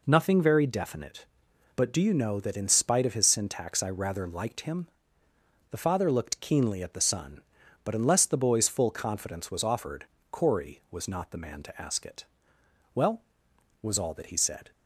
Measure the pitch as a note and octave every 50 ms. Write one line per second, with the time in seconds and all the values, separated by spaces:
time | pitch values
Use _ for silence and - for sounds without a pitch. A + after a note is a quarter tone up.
0 | _ C#3 D3 D#3+ - - F#3+ F#3 D#3+ D#3 D3+ D#3 D3 C3+ A2+ G2+ F2+ - - D#2
1 | D2 C#2+ - - - _ _ _ _ _ _ _ _ _ _ - B2+ B2 - D#3+
2 | F#3 A3 G3 D3 A#2 G#2+ G#2 G2+ - G#2+ F#2+ G2+ G2 F#2+ - - - - A#2 B2
3 | B2+ B2 - A#2 G2 - - - G2+ G2 - - E2+ F2 - - - F#2 F#2+ F2+
4 | G2 G2 F#2+ G2+ F#2 F2 E2 E2+ G#2 A#2 - - - D#3 D#3+ F3+ E3+ _ _ _
5 | _ _ _ _ _ _ _ _ _ _ _ _ _ _ - - - D#3+ F3+ F#3+
6 | G3 E3+ C3 A#2+ A2+ - - _ - - D#3 C#3+ B2+ A2 G2+ F#2 F2+ F2 - F2+
7 | - - - F2+ D2+ C#2 D2 - _ _ _ _ - - _ _ _ G#2+ G#2 A2
8 | A2+ C#3 - A#2 - - - C3+ C3 B2 A#2 A2+ A2 - - - B2+ A2 - -
9 | - A2+ G#2 F#2+ - - E2+ E2 - - F#2+ F2 - A2 A#2+ A2+ - D2 D2 C#2
10 | - _ _ _ _ _ - - E3+ D#3 A2+ F2+ C#2+ C#2+ C#2+ _ _ _ - E2+
11 | - - F#2+ F2+ E2 _ - E2+ E2 D2+ D2 - - - - - D#2 - - -
12 | - - - - - _ _ _ _ _ _ _ _ _ _ _ _ _ _ B2
13 | C#3+ G3+ A3+ A3+ _ _ _ _ _ _ _ _ _ _ _ _ - A2 G2+ G2+
14 | F2+ D#2+ D2+ - - - F#2 - - - D2+ - - - _ _ _